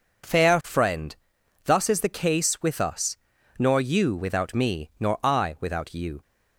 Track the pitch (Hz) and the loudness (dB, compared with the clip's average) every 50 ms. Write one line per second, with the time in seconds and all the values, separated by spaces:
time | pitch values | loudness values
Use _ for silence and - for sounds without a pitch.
0 | _ _ _ _ - - - 170 160 165 175 170 - - - 139 120 101 87 80 | _ _ _ _ -8 0 2 4 6 6 4 4 0 -2 0 2 2 2 0 -4
1 | 78 73 - _ _ _ _ _ _ _ _ _ _ - 151 190 - - 214 - | -8 -10 -12 _ _ _ _ _ _ _ _ _ _ 2 2 2 4 0 0 0
2 | - 196 - - - 170 160 170 170 - - - - 165 143 - 104 80 - - | 0 -4 -4 -2 -2 0 0 0 0 -2 -4 -2 -2 -2 0 0 -4 -4 -2 -6
3 | - - - _ _ _ _ _ _ _ _ - 120 131 135 135 131 123 160 208 | -6 -6 -8 _ _ _ _ _ _ _ _ 0 2 2 4 2 2 2 2 2
4 | 202 139 101 87 92 95 - 92 95 - - 117 127 120 95 78 78 - _ _ | 2 2 0 -2 -2 -2 0 -2 -2 0 0 0 0 0 -2 -4 -8 -12 _ _
5 | 110 104 107 - - 135 139 127 101 82 80 _ - 87 85 82 78 - - 85 | 0 0 0 0 0 0 2 0 0 -2 -4 _ -6 -4 -4 -4 -6 -6 -8 -6
6 | 87 85 73 73 _ _ _ _ _ _ _ | -6 -6 -8 -10 _ _ _ _ _ _ _